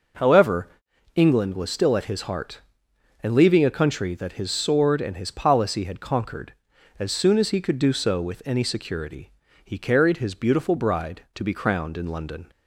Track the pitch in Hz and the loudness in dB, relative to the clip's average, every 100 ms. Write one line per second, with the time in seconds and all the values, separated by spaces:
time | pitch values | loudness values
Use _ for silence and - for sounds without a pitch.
0 | _ - 127 175 156 87 - _ _ _ | _ 0 6 6 6 0 -6 _ _ _
1 | _ - 165 123 98 92 85 - 165 107 | _ 4 4 4 0 -4 -8 0 2 2
2 | - 98 - 90 - - _ _ _ _ | -2 -8 -6 -8 -8 -16 _ _ _ _
3 | _ _ 110 120 175 170 139 - 156 - | _ _ 0 6 6 6 4 2 0 0
4 | 92 87 92 - 95 - - 147 147 147 | -6 -4 -8 -6 -6 -4 0 2 2 0
5 | 98 90 95 - 156 135 101 110 90 87 | -4 -8 -12 -2 2 2 2 -4 -6 -10
6 | - 127 110 - - _ _ _ _ - | -4 -4 -4 -12 -16 _ _ _ _ -10
7 | 98 - 185 214 208 196 185 135 139 131 | -8 0 2 4 2 -2 -2 0 0 2
8 | 110 90 87 92 - 123 120 113 - 85 | -2 -2 -4 -8 -4 -2 -2 -6 -8 -8
9 | 76 64 - _ _ _ _ 98 - 127 | -8 -12 -18 _ _ _ _ -10 0 2
10 | 160 170 117 95 113 147 - 165 113 85 | 2 0 -6 -2 0 0 0 0 0 -2
11 | 80 92 _ - 98 - 110 92 80 78 | -4 -12 _ -8 -6 -2 -2 -2 -4 -6
12 | 87 82 78 78 85 _ | -6 -6 -8 -12 -16 _